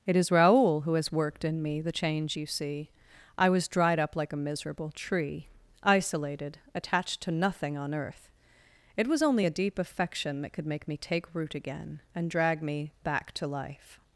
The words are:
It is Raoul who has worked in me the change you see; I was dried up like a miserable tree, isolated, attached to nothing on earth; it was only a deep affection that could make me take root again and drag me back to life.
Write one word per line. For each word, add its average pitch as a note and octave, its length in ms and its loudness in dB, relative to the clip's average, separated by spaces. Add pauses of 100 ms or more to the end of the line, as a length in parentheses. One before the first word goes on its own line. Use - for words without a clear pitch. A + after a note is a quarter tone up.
It F3+ 80 2
is F3+ 160 4
Raoul F3 500 8
who D#3+ 140 0
has D#3 160 0
worked D#3 340 0
in D#3+ 160 0
me D3+ 180 -2
the E3 120 -4
change D#3 460 -2
you D3+ 100 -6
see; D3 440 -6 (480)
I F#3 120 6
was F#3 180 4
dried E3+ 320 4
up D3+ 160 -2
like D3+ 160 -2
a D#3 60 -4
miserable D3 520 -6
tree, D3+ 580 -4 (360)
isolated, D3 760 0 (160)
attached - 480 -2
to F3+ 100 -2
nothing E3 440 0
on C#3+ 180 -4
earth; C#3 340 -8 (680)
it A3+ 120 0
was D4+ 140 2
only B3 240 4
a E3+ 60 4
deep F#3+ 280 -2
affection E3 640 -4
that - 100 -8
could D#3 140 -8
make D3+ 200 -4
me D3+ 100 -4
take E3+ 380 -4
root D#3+ 200 -4
again D3+ 460 -10 (140)
and E3+ 160 -2
drag E3 320 2
me D3 300 -4 (100)
back - 300 -4
to - 140 -6
life. C#3 520 -10 (160)